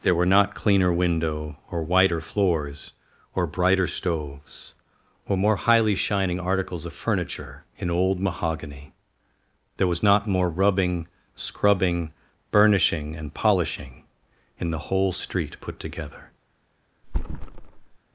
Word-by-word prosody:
There 90 - +3
were 90 +1 +2
not 100 +2 +4
cleaner 95 -1 +3
window, 80 -4 -1
or 85 -3 -3
whiter 90 0 +3
floors, 80 -5 -2 0.4
or 90 -2 0
brighter 90 +3 +2
Stoves, 75 -5 -4 0.5
or 100 - 0
more 105 +3 +3
highly 115 -1 +3
shining 95 -2 0
articles 90 -2 -2
of 85 - -7
furniture - - -4
in 90 - -3
old 90 +2 +1
mahogany; 80 -6 -4 0.8
there 95 - +2
was 85 +1 -1
not 100 +1 +4
more 95 -2 +1
rubbing, 90 -1 +1 0.3
scrubbing, 90 -5 +1 0.4
burnishing 95 -7 +4
and 80 -1 -8
polishing, 90 - 0 0.6
in 85 - -2
the 80 - -2
whole 95 +5 0
street - - -3
put - - -9
together. - - -9
90 Hz, 120 wpm, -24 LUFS, 80-95 Hz, 0.8 s, not